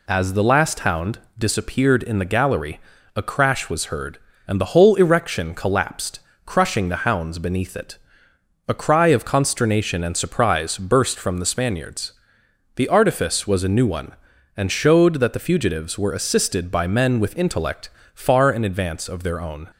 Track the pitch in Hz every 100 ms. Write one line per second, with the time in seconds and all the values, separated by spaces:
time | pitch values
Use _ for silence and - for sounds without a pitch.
0 | - 95 95 98 113 139 156 - 104 82
1 | 90 113 _ - 107 - - - 135 127
2 | - 104 92 107 139 98 76 80 - _
3 | _ - - - 135 127 - 80 - 78
4 | 69 - _ _ - 98 95 165 214 196
5 | 175 165 - - 82 - 98 95 - -
6 | - - _ _ - 185 185 - 90 85
7 | 120 98 80 85 87 92 92 - - -
8 | _ _ _ _ _ _ - - - 156
9 | 170 123 - 139 139 - 117 107 104 87
10 | 85 85 - - 113 82 82 - 92 131
11 | 120 - - 90 87 - 123 87 - -
12 | - _ _ _ _ _ _ - 127 196
13 | 208 - 85 - - 95 92 104 123 80
14 | 65 - _ _ _ - 98 - 147 165
15 | 175 156 117 - - 160 107 80 80 -
16 | 98 82 - 220 - 92 87 90 87 110
17 | 127 120 104 - 180 87 76 - - -
18 | - - - 127 139 113 107 92 90 80
19 | - 87 87 85 82 76 80